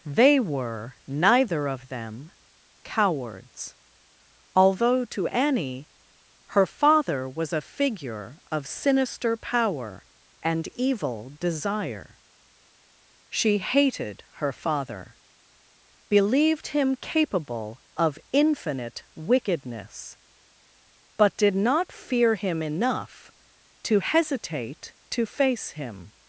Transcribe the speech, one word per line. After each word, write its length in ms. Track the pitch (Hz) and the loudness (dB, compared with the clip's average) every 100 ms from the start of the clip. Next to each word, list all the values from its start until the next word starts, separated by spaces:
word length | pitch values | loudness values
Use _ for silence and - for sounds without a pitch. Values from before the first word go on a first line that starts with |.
They 340 | 151 143 269 285 | -2 4 6 6
were, 560 | 202 139 123 113 117 - | 2 -2 -2 -6 -8 -12
neither 600 | - 143 180 247 247 156 143 | -8 2 4 4 4 0 -2
of 220 | 131 127 | -4 -8
them, 420 | 127 113 110 156 _ _ _ _ _ | -8 -8 -10 -14 _ _ _ _ _
cowards, 920 | - - 202 151 120 101 - - - _ _ _ _ _ _ _ _ | -6 0 2 0 -6 -10 -16 -16 -16 _ _ _ _ _ _ _ _
although 500 | 185 190 190 240 254 | 4 4 4 2 2
to 220 | 247 - 180 | -2 -4 -2
Annie 640 | 220 294 254 135 127 147 _ _ _ _ _ - | 0 0 0 -2 -8 -12 _ _ _ _ _ 0
her 180 | 202 | 2
father 640 | 190 - 294 311 226 135 131 | 2 4 4 4 2 -4 -4
was 240 | 139 160 | -6 -4
a 80 | 160 | -4
figure 800 | - - 277 208 131 107 98 147 _ | -6 -2 -2 -2 -6 -8 -10 -14 _
of 160 | 156 135 | -6 -6
sinister 680 | - 285 269 262 - 233 226 | -2 2 2 0 -2 -4 -4
power 680 | - 247 226 147 110 95 _ _ _ _ | -2 0 0 -2 -8 -12 _ _ _ _
and 240 | 165 165 160 | -2 -2 -4
evil 580 | - 254 240 139 113 120 147 | -2 -2 0 -2 -4 -10 -4
desire. 800 | 175 156 202 214 160 104 85 - _ _ _ _ _ _ _ _ _ _ _ | -4 -2 -4 -4 -4 -6 -12 -20 _ _ _ _ _ _ _ _ _ _ _
She 300 | - 220 208 | -2 0 0
hated 680 | 180 277 285 - 110 101 - | 2 2 2 0 -8 -10 -18
her 160 | - 143 | -4 -4
father, 680 | - 160 147 135 101 113 - _ _ _ _ _ _ _ _ _ | -2 -2 -2 -4 -10 -12 -20 _ _ _ _ _ _ _ _ _
believed 580 | 208 202 269 311 320 - | 4 4 4 4 2 -2
him 300 | 294 269 262 | 0 0 -2
capable 840 | - 320 311 185 151 117 107 120 _ - | -2 0 0 -2 -4 -6 -6 -10 _ 0
of 220 | 165 139 _ | 0 0 _
infinite 720 | 277 302 294 170 135 117 - - | 2 4 2 -2 -4 -6 -10 -16
wickedness, 1000 | - 156 247 - 165 127 117 98 - - - _ _ _ _ _ _ _ _ _ - | -12 2 2 2 -2 -4 -10 -10 -16 -18 -20 _ _ _ _ _ _ _ _ _ 2
but 180 | 208 - | 2 4
did 180 | 202 | 2
not 380 | 190 214 302 359 | 2 2 0 -2
fear 420 | - - 240 233 | -10 -4 2 2
him 280 | 214 196 165 | 2 -2 -2
enough 680 | 156 156 247 160 107 - - _ _ _ _ _ | -2 -2 -2 -2 -6 -16 -20 _ _ _ _ _
to 160 | - 208 | 0 0
hesitate 920 | - 320 320 262 - 151 117 151 - _ _ | 2 0 0 -4 -4 -6 -6 -10 -18 _ _
to 140 | - | -4
face 460 | 226 - 269 247 - | -4 0 0 0 -6
him. 440 | 156 127 98 92 _ | -8 -10 -10 -16 _